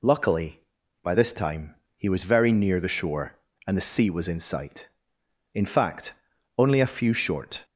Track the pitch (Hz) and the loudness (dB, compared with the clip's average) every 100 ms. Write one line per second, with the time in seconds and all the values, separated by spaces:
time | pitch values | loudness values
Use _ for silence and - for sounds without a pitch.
0 | 113 - - 82 82 - _ _ _ _ | 2 2 2 0 -4 -12 _ _ _ _
1 | 87 92 117 - 78 80 76 _ _ _ | 0 2 2 0 -4 -6 -12 _ _ _
2 | 101 92 87 117 117 110 98 90 92 - | -2 -2 2 2 4 2 2 0 -2 -2
3 | 85 73 69 _ _ _ - 95 - - | -4 -6 -8 _ _ _ -4 0 2 2
4 | 107 85 87 82 - 76 73 - - _ | 0 0 -4 -2 -2 -4 -8 -14 -18 _
5 | _ _ _ _ _ 104 98 - 95 - | _ _ _ _ _ -4 0 2 0 -4
6 | - - _ _ _ - 135 139 127 - | -10 -10 _ _ _ 2 4 4 2 0
7 | 117 113 - 76 - - - | 0 2 0 -2 -6 -12 -10